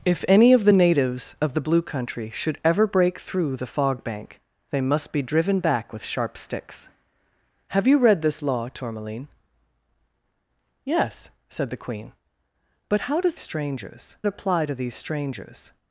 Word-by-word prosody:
If 180 -1 0
any 220 +6 +9
of 250 -5 +6
the 205 - +8
natives 145 -10 +3
of 150 -3 +1
the 155 - -1
Blue 165 +3 +2
Country 120 -7 -6
should 155 +7 -3
ever 170 +7 +5
break 185 -3 +2
through 155 -8 -3
the 125 - -5
Fog 135 -2 -1
Bank 105 -2 -9 0.3
they 140 - -1
must 145 +3 0
be 145 - 0
driven 165 +8 +1
back 145 -10 -1
with 110 - -8
sharp - - -3
sticks.' - - -6 0.8
Have 195 +4 0
you 280 +2 +7
read 215 - +5
this 155 0 0
Law, 125 -4 -2
Tourmaline?" 115 +1 -8 1.6
"Yes," 325 +5 -1 0.2
said - - -4
the - - -6
Queen; - - -10 0.7
"but 210 0 +1
how 315 - +1
does 360 -3 +1
strangers 140 -6 -6
apply 185 -5 0
to 145 - -4
these 125 -2 -5
strangers?" 140 -9 -6
150 Hz, 160 wpm, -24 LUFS, 130-190 Hz, 1.6 s, any